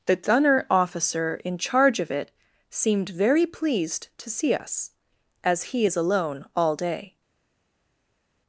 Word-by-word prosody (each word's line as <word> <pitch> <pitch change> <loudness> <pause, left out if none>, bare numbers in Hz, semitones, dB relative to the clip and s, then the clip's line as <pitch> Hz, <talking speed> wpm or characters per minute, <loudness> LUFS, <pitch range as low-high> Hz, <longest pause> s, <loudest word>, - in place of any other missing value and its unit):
The 185 - +5
gunner 265 +9 +4
officer 170 -3 +1
in 180 0 -4
charge 255 +7 +4
of - - -3
it - - -5 0.4
seemed 200 -4 0
very 225 - +3
pleased 260 - -3
to 235 - -12
see 230 +7 0
us, - - -4 0.5
as 175 -1 0
he 245 -5 +1
is 190 -4 +2
alone 170 -5 -1
all 165 -3 +2
day. 175 +4 -6
190 Hz, 135 wpm, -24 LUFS, 170-240 Hz, 0.5 s, The